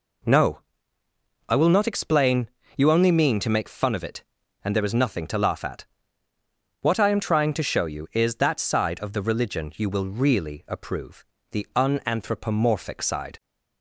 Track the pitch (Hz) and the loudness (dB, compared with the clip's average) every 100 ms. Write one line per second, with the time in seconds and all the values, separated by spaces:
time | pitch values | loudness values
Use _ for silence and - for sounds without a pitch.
0 | _ _ 113 139 117 - _ _ _ _ | _ _ 2 4 4 -2 _ _ _ _
1 | _ _ _ _ - 123 165 185 214 - | _ _ _ _ -2 2 4 4 2 -4
2 | - 156 131 127 113 _ _ - 143 165 | 0 2 4 2 -2 _ _ 2 4 6
3 | 185 165 151 107 120 110 - - 131 101 | 4 4 2 2 0 0 -2 -2 -2 -2
4 | 85 - _ _ _ _ 101 107 101 113 | -6 -12 _ _ _ _ -2 0 0 0
5 | 127 - 80 104 98 85 69 - - _ | 0 -2 -4 -2 -2 -2 -8 -10 -20 _
6 | _ _ _ _ _ _ _ _ 147 180 | _ _ _ _ _ _ _ _ -2 2
7 | 208 208 - 160 151 151 147 110 82 76 | 2 0 0 0 2 -2 -2 -2 -2 -6
8 | 76 113 117 113 143 160 - 131 90 90 | -4 0 0 0 -2 0 -2 0 -2 -4
9 | 104 107 101 113 120 85 76 - 104 98 | -4 -4 -2 0 -2 -4 -6 -4 -2 -2
10 | 95 104 143 113 76 76 - - - 87 | -4 0 2 2 -2 -10 -10 -10 -6 -6
11 | 67 - _ _ _ 107 - 131 135 143 | -6 -18 _ _ _ -6 -2 -2 0 0
12 | - 113 - 113 - 107 117 104 - - | -2 -6 -4 -6 -2 0 2 0 -4 -6
13 | - 71 69 - _ _ _ _ | -4 -4 -8 -16 _ _ _ _